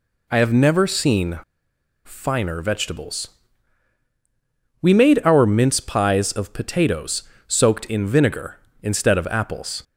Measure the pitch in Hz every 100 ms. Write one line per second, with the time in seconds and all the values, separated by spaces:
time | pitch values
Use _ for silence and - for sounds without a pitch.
0 | _ _ _ 120 117 120 143 165 190 -
1 | 151 104 85 85 _ _ _ _ _ _
2 | - - - 135 92 82 87 104 - -
3 | - - - _ _ _ _ _ _ _
4 | _ _ _ _ _ _ _ _ 170 202
5 | 277 269 - 156 110 107 131 - - 113
6 | 101 98 101 - 101 - - 180 151 80
7 | 76 - - _ _ - 117 107 - 110
8 | 98 135 131 82 82 - _ _ 107 101
9 | 117 95 85 113 - 69 - - -